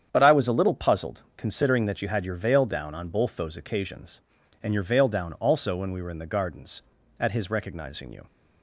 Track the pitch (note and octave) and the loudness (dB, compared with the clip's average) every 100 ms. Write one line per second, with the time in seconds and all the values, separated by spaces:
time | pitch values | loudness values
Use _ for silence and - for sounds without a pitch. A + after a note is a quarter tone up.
0 | _ - C#3 D3+ A#2+ A#2+ F#3+ D3+ - G#2 | _ 6 8 8 4 2 2 2 2 2
1 | C#2 - _ - A2 - C#3 B2+ G#2 F#2+ | 0 -10 _ -6 -6 0 2 2 0 -2
2 | G2 G#2 F#2 F2 A2 C#3 B2 E2 D2 D#2 | -2 -2 -4 -4 2 2 2 -2 -6 -8
3 | F2 G2+ A#2+ - D#2+ D#2+ - G#2+ F#2+ - | -4 -2 -2 -2 -6 -6 -6 -4 -4 -10
4 | - - _ _ _ _ G#2+ G#2 F#2 B2 | -16 -20 _ _ _ _ -2 -2 2 4
5 | C3+ G2+ F2 D2+ A#2 D3+ - F2+ G2 F#2 | 4 2 -6 -2 0 0 0 -2 -4 -6
6 | F2 D#2+ D#2+ G#2 F2+ C2 C2+ - _ _ | -8 -8 -4 -2 -2 -6 -16 -16 _ _
7 | _ _ A#2+ A2+ F#2+ A2 G2+ E2+ C#2+ C#2+ | _ _ -2 -2 -2 -4 -4 -10 -10 -12
8 | B1+ G1+ - _ _ _ | -12 -16 -18 _ _ _